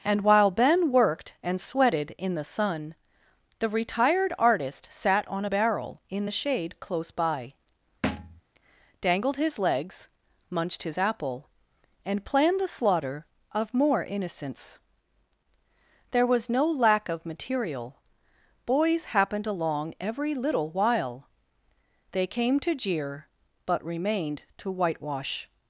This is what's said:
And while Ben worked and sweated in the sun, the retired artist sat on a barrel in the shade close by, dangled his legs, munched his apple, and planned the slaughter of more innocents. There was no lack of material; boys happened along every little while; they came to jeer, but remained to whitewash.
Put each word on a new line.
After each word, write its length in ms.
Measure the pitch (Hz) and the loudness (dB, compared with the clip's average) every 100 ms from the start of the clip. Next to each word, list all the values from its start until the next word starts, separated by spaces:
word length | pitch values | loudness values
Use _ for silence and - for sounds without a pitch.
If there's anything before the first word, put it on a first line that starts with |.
And 180 | - 208 | 2 2
while 300 | 202 208 202 | 6 8 6
Ben 400 | 185 254 349 339 | 6 4 4 4
worked 440 | 247 196 160 - _ | 4 4 2 -10 _
and 180 | 175 185 | -4 -4
sweated 540 | - 269 262 160 147 - | -2 2 4 2 -4 -4
in 180 | 190 | -4
the 80 | 170 | -4
sun, 520 | 143 - 208 160 151 - _ _ _ _ _ _ | -4 -2 -2 -2 -8 -14 _ _ _ _ _ _
the 100 | 220 | -2
retired 640 | 220 233 - 247 359 381 - | 0 -2 2 4 4 0 2
artist 500 | 233 202 135 - - | 4 4 -2 -8 -18
sat 360 | - 202 196 - | -4 0 0 0
on 180 | 196 | -6
a 60 | 202 | -2
barrel 540 | 196 226 170 110 - _ | 0 2 0 -4 -12 _
in 180 | 196 | -6
the 80 | 202 | -4
shade 480 | - 285 247 170 - | -4 -2 -2 -4 -10
close 320 | - 170 165 | -6 -6 -4
by, 420 | - 165 147 120 _ _ _ _ _ - 82 - - _ _ _ _ _ _ | -2 0 -2 -6 _ _ _ _ _ -4 -4 -14 -20 _ _ _ _ _ _
dangled 380 | 190 180 254 269 | 0 2 0 0
his 200 | 311 254 | -2 0
legs, 520 | 185 131 180 - - _ _ _ _ | 0 0 -2 -12 -20 _ _ _ _
munched 340 | 175 175 - | -4 -4 -4
his 140 | 165 156 | -4 -2
apple, 520 | 190 160 139 127 _ _ _ _ _ _ | -2 -2 -6 -6 _ _ _ _ _ _
and 200 | - 202 | -6 -6
planned 340 | - 269 320 381 | 0 4 4 2
the 80 | 381 | -2
slaughter 580 | - 226 175 139 143 - _ _ | 0 2 2 -2 -8 -12 _ _
of 200 | 214 220 | -6 -2
more 300 | 247 294 214 | 2 2 2
innocents. 760 | - 202 180 - 143 117 - - _ _ _ _ _ _ _ _ _ _ _ _ _ | 0 -4 -6 -6 -10 -10 -14 -18 _ _ _ _ _ _ _ _ _ _ _ _ _
There 160 | 247 247 | 2 4
was 220 | 240 - | 2 2
no 200 | 240 311 | 0 2
lack 380 | 294 233 214 - | 4 4 4 0
of 180 | 165 | -6
material; 760 | 165 156 - 254 202 135 123 - _ _ _ _ _ _ | -6 -10 -4 -4 -2 -6 -8 -12 _ _ _ _ _ _
boys 400 | - 269 320 330 | -2 2 2 0
happened 420 | - 214 196 208 214 | 0 2 2 -2 -4
along 460 | 190 160 147 156 - | -2 -2 -2 -4 -6
every 340 | 196 240 294 | -8 -4 -4
little 340 | 277 269 226 156 | -2 0 0 -2
while; 580 | 175 214 233 131 123 _ _ _ _ _ _ _ _ _ | 0 2 2 -2 -8 _ _ _ _ _ _ _ _ _
they 160 | 190 185 | -4 -2
came 320 | 240 240 277 | 0 0 2
to 160 | 339 | 0
jeer, 540 | 285 202 165 139 143 - _ _ _ | -2 -2 -2 -4 -8 -16 _ _ _
but 160 | - 175 | -2 -2
remained 560 | 165 170 196 214 151 147 _ - | -2 -4 -2 -2 -4 -6 _ -10
to 120 | 202 | -8
whitewash. 800 | 185 170 160 143 139 135 - - _ | 0 -2 -2 -6 -6 -6 -10 -12 _